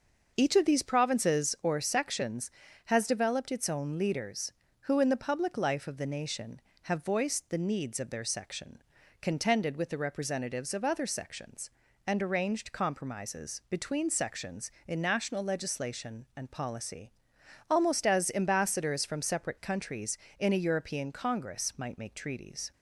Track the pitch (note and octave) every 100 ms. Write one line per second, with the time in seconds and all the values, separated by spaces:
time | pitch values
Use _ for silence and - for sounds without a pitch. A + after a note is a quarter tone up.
0 | _ _ _ - C#4 G4 D#4+ C#4+ - B3+
1 | B3 B3+ F3 D3+ D3 - E3+ D3+ - B3+
2 | C#4+ - B2 A#2 - - - - - A3+
3 | A3 A3+ A3+ B3+ - B3+ - D3 C#3+ D#3
4 | G3+ C#3 G#2 - - _ _ _ - C#4
5 | C4+ C4 - D4+ F4+ - D3+ C#3 - C#3
6 | C#3 C#3+ D3+ - A2+ A#2+ _ _ - E3+
7 | F#3 G#3 C#4+ - _ E3+ F3+ G#3+ C3+ A2+
8 | A#2+ A2+ A2+ - G2 - - - _ _
9 | - _ - D#3 G#3+ A#3 D#3 C#3+ E3+ D3+
10 | C#3+ - C#3 C3+ B2 B2 C#3 G3 B3+ D#4+
11 | C4 - - - - - - _ _ _
12 | - G3+ F#3+ F#3 F#3+ G#3+ - - F3+ C#3+
13 | C3+ A2 G2+ D#2+ D2+ - _ F3+ - C#4+
14 | D#4+ - B2 - F#2 F2 - - - E3
15 | F3 A3 - G3+ G3 F#3+ F#3+ - B2 A#2+
16 | A#2 A2+ B2+ - C3 - C3 A#2 - -
17 | G#2 _ _ _ - - _ D#4 E4+ -
18 | A3 F#3+ E3 G3 F#3+ F#3+ G3 - D#3 C#3+
19 | - D3+ - F3 - - - F#3+ - A#2
20 | - - - - G3+ F#3+ E3+ D#3+ - D3
21 | C#3 - B3 A#3+ G#2 E2+ - - A#2+ -
22 | A2 - D3 B2+ - - - _